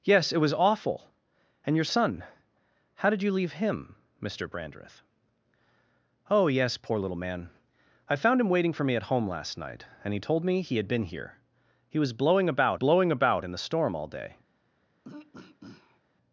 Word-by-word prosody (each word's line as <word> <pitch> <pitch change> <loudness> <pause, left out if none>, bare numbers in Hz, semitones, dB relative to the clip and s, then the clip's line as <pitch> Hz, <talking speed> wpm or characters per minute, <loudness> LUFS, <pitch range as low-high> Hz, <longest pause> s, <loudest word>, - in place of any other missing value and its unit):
"Yes, 195 -7 +6
it 165 - +1
was 155 -1 +3
awful. 200 +6 +1 0.5
And 145 - +1
your 160 0 +2
son 235 +8 +1 0.7
how 200 - +3
did 210 -2 -1
you 205 - +2
leave 185 -4 -1
him? 205 +5 -4 0.2
Mister - - -7
Brandreth" - - -13 1.3
"Oh 205 -3 +6
yes, 130 -4 +2
poor 115 -2 -4
little 95 -3 -5
man! 90 0 -7 0.6
I 145 - +3
found 235 - +4
him 220 - +1
waiting 175 -2 +3
for 150 - -4
me 130 -3 +1
at 110 +2 -3
home 120 -5 +1
last 90 -2 -7
night, - - -12 0.2
and 100 - -4
he 105 - -3
told 155 - -1
me 185 +1 +1
he 135 -9 -3
had 105 -3 -1
been 120 +1 0
here. 90 - -11 0.5
He 155 - -3
was 140 -5 0
blowing 170 +9 +3
about 130 - +2
blowing 170 +6 +4
about 125 -8 +2
in 90 - -9
the 90 - -8
storm 160 -1 -1
all - - -6
day. - - -12
155 Hz, 175 wpm, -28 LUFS, 115-185 Hz, 1.3 s, Yes